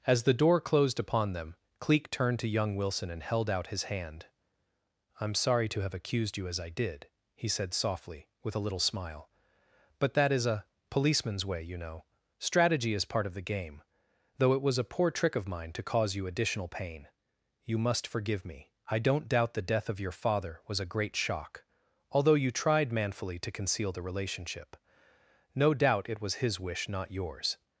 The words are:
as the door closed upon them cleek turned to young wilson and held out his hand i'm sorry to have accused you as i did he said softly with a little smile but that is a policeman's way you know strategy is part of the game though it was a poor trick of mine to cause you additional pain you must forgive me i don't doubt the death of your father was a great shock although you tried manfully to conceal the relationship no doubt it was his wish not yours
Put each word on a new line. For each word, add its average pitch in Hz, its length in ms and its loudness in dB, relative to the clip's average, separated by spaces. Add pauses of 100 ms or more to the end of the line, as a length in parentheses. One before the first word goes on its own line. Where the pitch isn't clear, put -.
as 127 160 4
the 131 100 6
door 160 260 6
closed 143 400 4
upon 107 340 0
them 82 220 -6 (240)
cleek 151 300 2
turned 123 300 0
to 117 80 -2
young 107 280 0
wilson 98 360 -2
and 85 100 -8
held 113 300 0
out 92 160 -2
his 98 160 -4
hand 82 420 -6 (960)
i'm 104 160 -2
sorry 120 340 2
to 107 120 -2
have 95 120 -2
accused 110 440 -2
you 95 100 -6
as 87 120 -6
i 85 100 -8
did 85 380 -4 (280)
he - 120 -6
said 98 240 -2
softly 87 560 -4 (140)
with 110 140 -6
a 104 80 -2
little 95 160 -2
smile 82 500 -4 (720)
but 139 160 0
that 143 160 4
is 123 160 2
a 107 180 -2 (240)
policeman's 131 560 0
way 90 160 -4
you 85 160 -8
know 82 260 -10 (360)
strategy 160 560 2
is 101 100 0
part 104 220 -2
of 90 60 -6
the 95 80 -8
game 87 420 -6 (540)
though 131 160 6
it 135 80 2
was 135 180 2
a 120 140 -4
poor 175 180 2
trick - 240 2
of 98 120 -2
mine 85 240 -6
to 98 120 -6
cause 107 320 2
you 98 100 -4
additional 95 420 -2
pain 80 400 -10 (560)
you 113 140 -2
must 117 300 0
forgive 104 360 -2
me 78 280 -14 (160)
i 110 100 0
don't 131 300 2
doubt 117 260 2
the 107 80 -2
death 107 260 0
of 101 120 -4
your 95 140 -4
father 98 520 -2
was 101 140 -4
a 98 60 -2
great 107 300 -2
shock - 480 -4 (460)
although 143 240 6
you 139 160 4
tried 151 420 2
manfully 101 460 -2
to 92 140 -6
conceal 101 400 -2
the 90 100 -6
relationship 92 720 -6 (800)
no 147 220 4
doubt 120 340 4
it 110 120 -4
was 101 140 -2
his 107 240 0
wish 90 300 -4
not 95 220 -4
yours 90 460 -4 (240)